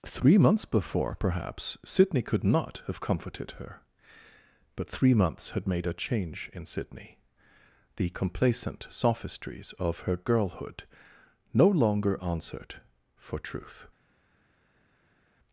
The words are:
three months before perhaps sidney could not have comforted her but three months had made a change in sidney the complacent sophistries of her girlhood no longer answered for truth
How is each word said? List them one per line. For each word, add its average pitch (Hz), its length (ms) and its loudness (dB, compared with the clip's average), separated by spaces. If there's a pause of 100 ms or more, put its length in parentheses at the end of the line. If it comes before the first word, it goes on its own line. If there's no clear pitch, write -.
three 165 320 6
months 170 280 6
before 80 500 0
perhaps - 720 -4
sidney 170 360 4
could - 220 -2
not 139 440 0
have 92 120 -6
comforted - 520 -4
her - 300 -14 (920)
but - 140 -6
three 131 240 4
months 95 380 2
had 98 160 -2
made 87 180 -2
a 87 80 -2
change 90 600 -6
in 85 120 -12
sidney - 540 -8 (760)
the 90 120 0
complacent - 800 -2
sophistries - 840 -4
of 87 280 -2
her 90 160 -2
girlhood - 680 -2 (680)
no 131 140 8
longer 104 560 2
answered - 580 -4 (340)
for - 220 -10
truth - 480 -12 (1700)